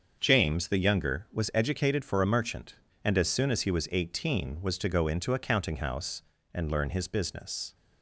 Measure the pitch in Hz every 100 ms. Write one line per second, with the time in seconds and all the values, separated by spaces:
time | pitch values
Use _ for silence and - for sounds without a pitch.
0 | _ _ - 131 78 80 - 98 92 101
1 | 71 69 - - 107 - 117 147 139 143
2 | - 98 95 120 - 67 - - _ _
3 | 110 92 82 - 139 113 101 85 - 90
4 | 85 - 165 117 67 78 95 90 98 87
5 | 78 82 - 127 - 110 - 76 71 65
6 | - - _ _ _ - 78 76 71 90
7 | - 107 90 - - - - _ _ _